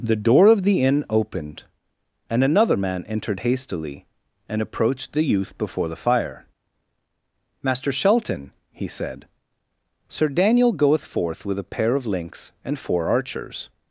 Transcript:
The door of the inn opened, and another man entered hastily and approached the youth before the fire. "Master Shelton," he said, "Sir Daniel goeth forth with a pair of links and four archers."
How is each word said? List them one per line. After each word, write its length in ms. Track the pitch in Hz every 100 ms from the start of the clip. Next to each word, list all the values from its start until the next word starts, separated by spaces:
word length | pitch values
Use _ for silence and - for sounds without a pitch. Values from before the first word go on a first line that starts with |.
The 120 | 113
door 320 | 107 107 135 202
of 160 | 220
the 180 | 185 185
inn 220 | 131 143 -
opened, 540 | 110 107 90 76 78 - _ _ _ _ _ _
and 160 | 117
another 320 | 135 175 220
man 300 | 110 95 92
entered 360 | - 110 - 95
hastily 680 | 120 127 - 85 78 71 _ _ _ _ -
and 100 | 107
approached 540 | 107 - 117 131 -
the 80 | 147
youth 340 | 156 98 95 -
before 280 | 104 - 82
the 80 |
fire. 520 | 80 120 123 78 67 _ _ _ _ _ _ _ _ _ _ _ _
"Master 300 | 135 127 143
Shelton," 600 | 131 190 233 - 87 69 _ _
he 160 | - 95
said, 400 | - 78 65 - _ _ _ _ _ _ _ _
"Sir 200 | - 156
Daniel 440 | 139 202 240 247
goeth 340 | 165 143 151
forth 400 | - - 85 82
with 140 | 98 98
a 40 |
pair 320 | 95 - 110
of 120 | 135 120
links 440 | 95 85 - - _
and 140 | - 147
four 300 | - 90 82
archers." 600 | 120 131 69 57 - - _ _